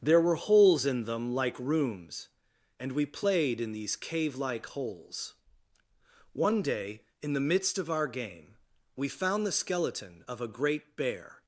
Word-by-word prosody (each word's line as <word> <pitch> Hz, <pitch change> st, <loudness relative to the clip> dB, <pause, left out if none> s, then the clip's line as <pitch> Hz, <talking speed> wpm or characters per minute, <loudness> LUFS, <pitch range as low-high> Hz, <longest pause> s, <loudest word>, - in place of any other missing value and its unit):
There 165 Hz, +3 st, +7 dB
were 170 Hz, 0 st, +4 dB
holes 190 Hz, -, +7 dB
in 125 Hz, -4 st, 0 dB
them 115 Hz, +2 st, -4 dB
like 130 Hz, -1 st, -1 dB
rooms, 125 Hz, -, -2 dB, 0.5 s
and 130 Hz, +2 st, -5 dB
we 145 Hz, +1 st, +1 dB
played 150 Hz, -, +1 dB
in 115 Hz, -2 st, -3 dB
these 105 Hz, -1 st, -3 dB
cave 160 Hz, -4 st, -3 dB
like 130 Hz, -4 st, -4 dB
holes. 120 Hz, -12 st, -7 dB, 1.0 s
One 215 Hz, 0 st, +2 dB
day, 105 Hz, -, -4 dB, 0.2 s
in 150 Hz, -1 st, -3 dB
the 140 Hz, -, +1 dB
midst 185 Hz, +8 st, +2 dB
of 180 Hz, -3 st, -3 dB
our 155 Hz, -2 st, +1 dB
game, 115 Hz, -9 st, -9 dB, 0.4 s
we 140 Hz, +2 st, -2 dB
found 190 Hz, +8 st, -1 dB
the 205 Hz, -, -1 dB
skeleton 100 Hz, -, -2 dB
of 125 Hz, -1 st, -9 dB
a 120 Hz, -, -3 dB
great 150 Hz, +5 st, -2 dB
bear. -, -, -4 dB
140 Hz, 160 wpm, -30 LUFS, 120-165 Hz, 1.0 s, There